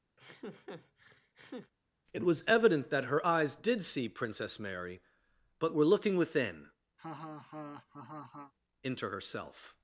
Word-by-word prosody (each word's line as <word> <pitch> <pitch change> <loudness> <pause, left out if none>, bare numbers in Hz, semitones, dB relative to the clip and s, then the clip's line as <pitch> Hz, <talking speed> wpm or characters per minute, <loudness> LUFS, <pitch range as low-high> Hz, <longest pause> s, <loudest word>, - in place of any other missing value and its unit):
It - - -7
was 165 -3 +2
evident 225 - +4
that 135 -3 -1
her 145 +6 -1
eyes 165 -4 +2
did 230 -3 -1
see 135 -7 +5
Princess 115 -1 -5
Mary 90 -3 -10 0.6
but 165 0 -2
were 150 -1 +4
looking 205 +3 +3
within... 120 - -2 2.1
into 130 -2 -5
herself... - - -7
150 Hz, 100 wpm, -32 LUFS, 120-170 Hz, 2.1 s, see